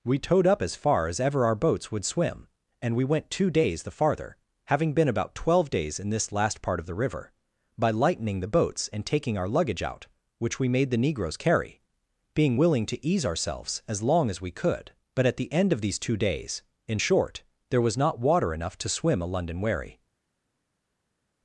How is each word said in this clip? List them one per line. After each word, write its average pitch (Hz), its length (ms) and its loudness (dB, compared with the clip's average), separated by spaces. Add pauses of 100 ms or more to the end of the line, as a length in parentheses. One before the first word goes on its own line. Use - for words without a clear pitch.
We 127 140 0
towed 175 300 4
up 196 160 4
as 90 140 -4
far 101 320 2
as 87 120 -4
ever 135 240 2
our 113 100 4
boats 107 380 0
would 107 140 -4
swim, - 420 -4 (320)
and 117 160 -2
we 131 80 2
went 143 260 -2
two 190 200 0
days 131 320 2
the - 80 -8
farther 110 460 -2 (300)
having 147 260 2
been 151 160 4
about 101 260 -2
twelve 170 340 2
days 76 300 -2
in 101 120 -4
this 110 220 -2
last 104 300 -2
part 92 160 -2
of 82 80 -8
the 90 80 -8
river 92 380 -6 (440)
by 113 140 2
lightening 110 480 0
the 92 160 -4
boats - 380 0
and 107 120 -6
taking 135 320 -2
our 92 120 -2
luggage 120 340 0
out, 65 240 -8 (320)
which 113 220 -4
we 131 80 2
made 127 240 2
the 117 120 2
negroes 113 320 -2
carry, 131 440 0 (560)
being 143 200 4
willing 139 300 4
to 127 220 -6
ease 175 180 0
ourselves 78 640 -4
as 104 140 -4
long 143 260 2
as 92 140 -4
we 92 80 -6
could; - 420 -4 (220)
but 127 120 2
at 120 120 0
the 127 120 -4
end 175 220 2
of 117 80 0
these 101 180 -2
two 110 200 -2
days, 85 440 -2 (240)
in 110 120 -2
short, - 480 0 (240)
there 123 120 2
was 113 160 2
not 139 220 0
water 127 340 2
enough 82 240 -6
to - 120 -8
swim 127 340 0
a 85 40 -4
London 87 340 -4
wherry. 87 400 -4 (1400)